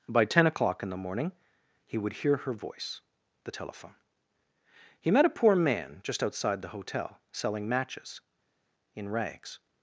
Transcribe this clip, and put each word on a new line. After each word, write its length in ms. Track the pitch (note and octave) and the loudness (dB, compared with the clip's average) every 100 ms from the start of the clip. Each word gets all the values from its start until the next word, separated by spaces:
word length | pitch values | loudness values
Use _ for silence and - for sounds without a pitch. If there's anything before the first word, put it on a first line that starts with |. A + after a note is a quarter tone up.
| - | 2
By 180 | A#2 | 4
ten 220 | A2 E3+ C#3+ | 6 6 4
o'clock 360 | - A2+ - | 4 0 0
in 60 | G2 | -4
the 80 | F#2 | -6
morning 340 | F#2 G2 E3 - _ _ _ _ | -4 -4 -4 -6 _ _ _ _
he 120 | _ A2+ | _ -4
would 160 | G#2 | -4
hear 240 | - D3 C#3+ | -2 0 0
her 160 | - | -2
voice 480 | A2 F2+ - - - _ _ _ _ | -6 -8 -10 -12 -12 _ _ _ _
the 80 | - | -12
telephone. 440 | - D#2 - E2+ _ _ _ _ _ _ _ _ - - _ | -10 -12 -12 -20 _ _ _ _ _ _ _ _ -20 -20 _
He 100 | D#3+ | 4
met 160 | A3+ | 6
a 60 | E4 | 4
poor 240 | - A3+ | 4 4
man 460 | F#3+ D#3+ G2+ C#2 D#2+ | 6 4 2 -4 -10
just 200 | - - | -6 -2
outside 380 | A2+ - A2+ G2 | -2 0 -2 -2
the 80 | F#2+ | -6
hotel 500 | G#2 F#2 B2+ F2 - _ | -10 -6 -6 -6 -12 _
selling 360 | - A2+ G#2 G#2 | -6 -4 -2 -2
matches, 520 | B2+ C3 - - - _ _ _ _ _ _ _ - | -2 -4 -12 -16 -18 _ _ _ _ _ _ _ -10
in 140 | G2+ | -6
rags. 500 | A2 F#2+ C#2+ - - _ _ | -4 -4 -8 -16 -18 _ _